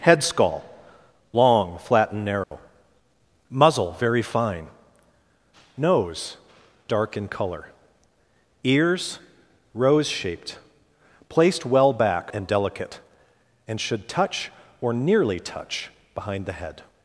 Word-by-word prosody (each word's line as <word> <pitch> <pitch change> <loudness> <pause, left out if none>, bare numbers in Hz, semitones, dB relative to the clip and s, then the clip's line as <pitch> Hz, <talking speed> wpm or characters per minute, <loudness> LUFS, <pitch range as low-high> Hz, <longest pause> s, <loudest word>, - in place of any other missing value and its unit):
HEAD 170 -3 +7
Skull - - +1 0.7
long, 115 -7 +4
flat 110 +4 +2
and 105 0 -6
narrow. 100 -2 -4 0.9
Muzzle 135 - +4
very 115 -1 +2
fine. 115 -7 -3 1.1
Nose - - 0 0.5
dark 105 0 -1
in 100 -1 -6
colour. 90 -6 -6 1.0
Ears 170 +7 +2 0.6
rose 140 +5 +4
shaped, 85 - -5 0.7
placed 165 -1 +3
well 135 +2 +5
back, 110 -8 -1
and 105 -3 -7
delicate, 100 -2 -3 0.7
and 110 -1 -6
should 115 -5 -4
touch - - -2 0.3
or 120 -1 -1
nearly 120 - +2
touch - - -8 0.2
behind 100 -2 -7
the - - -7
head. - - -13
115 Hz, 105 wpm, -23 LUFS, 100-135 Hz, 1.1 s, HEAD